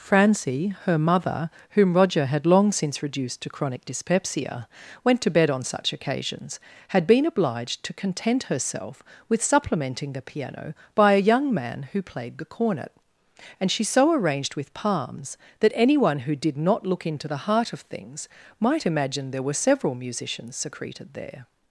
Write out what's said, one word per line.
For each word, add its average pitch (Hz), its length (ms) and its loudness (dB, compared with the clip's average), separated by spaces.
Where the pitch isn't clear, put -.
Francie 196 680 2
(her 175 120 2
mother, 165 540 0
whom 190 240 4
Roger 180 320 4
had 143 220 0
long 196 240 6
since 147 320 -4
reduced 135 360 -6
to - 120 -10
chronic 127 340 -6
dyspepsia, - 800 -4
went 247 180 4
to - 80 2
bed 160 220 4
on 131 120 -2
such - 300 -6
occasions), - 680 -8
had 180 180 2
been 240 180 6
obliged 127 600 -2
to - 100 -10
content 226 560 -2
herself - 540 -6
with 220 140 0
supplementing 143 720 0
the 131 80 -8
piano - 520 -10
by 208 180 8
a 196 140 4
young 262 260 2
man 127 300 -4
who 196 80 -2
played 127 380 -12
the 156 60 -10
cornet, 214 480 -4
and 190 120 0
she - 120 -2
so 269 280 4
arranged 156 440 0
with - 180 -8
palms 143 640 -4
that 214 160 4
anyone 226 460 4
who 147 140 -2
did 143 220 -2
not 165 260 0
look 185 220 -4
into 156 220 -6
the 143 180 -6
heart 226 260 0
of - 100 -12
things 107 460 -14
might 285 280 0
imagine 139 420 -2
there 131 140 -6
were 139 100 -2
several 254 400 2
musicians 123 640 -8
secreted - 580 -10
there. - 320 -14